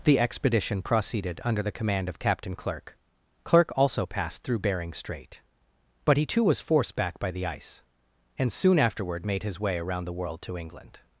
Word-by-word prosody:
The 145 -3 +7
expedition 120 -4 +1
proceeded 105 -5 0
under 115 -3 +1
the 105 0 -3
command 100 -5 -1
of 90 - -9
Captain - - -1
Clerke. - - -7 0.5
Clerke 170 -1 +6
also 135 -1 +3
passed - - -3
through 125 -2 0
Bering 90 -5 -2
Strait, - - -8 0.6
but - - +6
he 150 - +3
too 235 +8 +2
was 205 - +4
forced 155 -5 +2
back 90 -1 -2
by 100 - -2
the 90 0 -5
ice, 85 - -5 0.5
and 125 -2 0
soon 185 -3 +5
afterward 105 -8 0
made 100 -1 -1
his 100 -4 -5
way 100 -4 0
around 90 +1 -4
the 90 - -6
world 90 -2 -6
to 90 - -7
England. 80 -2 -13
100 Hz, 190 wpm, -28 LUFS, 90-120 Hz, 0.6 s, The